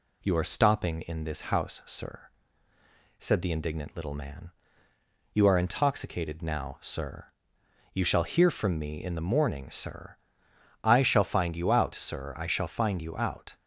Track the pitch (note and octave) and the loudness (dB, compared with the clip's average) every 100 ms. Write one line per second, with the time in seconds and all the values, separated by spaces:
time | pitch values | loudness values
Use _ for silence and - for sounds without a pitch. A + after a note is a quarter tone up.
0 | _ _ G2 E2+ E2 - G#2+ G#2+ F2 D#2+ | _ _ 0 2 2 4 4 4 0 -4
1 | - D#2+ D#2 D2+ - F2+ - - - - | -4 -4 -4 -6 -2 -2 0 -6 -2 -2
2 | - - - _ _ _ _ _ _ _ | -2 -12 -20 _ _ _ _ _ _ _
3 | _ _ - G2 F2+ D#2+ D#2+ D#2+ D2 - | _ _ 0 2 2 -2 -2 -4 -8 -8
4 | D2+ D2 C#2 C#2 E2+ _ _ _ _ _ | -6 -6 -8 -12 -16 _ _ _ _ _
5 | _ _ _ G#2+ G2+ F#2 F2+ - C#3+ - | _ _ _ 4 6 6 2 2 0 0
6 | - - D#2+ D#2 D#2+ D#2 C2+ C2+ - - | -6 -4 -6 -4 -4 -4 -6 -8 -4 -4
7 | C#2+ - - _ _ _ _ _ _ G2 | -4 -8 -18 _ _ _ _ _ _ -2
8 | F2 F#2 E2 - F3 - G2+ E2 D2 D2+ | 2 2 2 4 2 2 -2 0 -4 -6
9 | F#2 E2 E2+ B2+ C#3 C#2+ C2+ - - - | -4 -4 0 0 0 -2 -4 -4 -4 -8
10 | - - _ _ _ _ _ _ A2 B2 | -16 -20 _ _ _ _ _ _ 4 4
11 | C3 A2 G2 G2+ F2 E2+ F2+ A#2 F#2 - | 6 2 4 2 0 0 2 2 2 0
12 | - C#2 C#2 C#2 E2 - F2 - A2 F#2 | -2 -2 -8 -6 -4 -2 -4 -2 -2 -2
13 | D#2+ F2 A2+ - - - | -4 -4 -4 -6 -16 -20